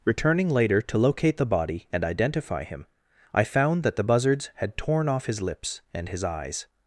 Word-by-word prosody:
Returning 160 +11 +2
later 115 -7 +4
to 110 - -3
locate 140 +7 +3
the 140 - +2
body 80 -7 -2
and 90 -1 -1
identify 115 - -1
him, - - -12 0.5
I 105 - +5
found 150 +8 +2
that - - +1
the 105 - 0
buzzards 135 +6 +2
had 100 +3 -6
torn 155 0 0
off 130 -1 -1
his 110 -4 -3
lips 95 - -5
and 85 +1 -7
his 90 +1 -6
eyes. 80 -6 -5
120 Hz, 190 wpm, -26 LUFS, 95-140 Hz, 0.5 s, I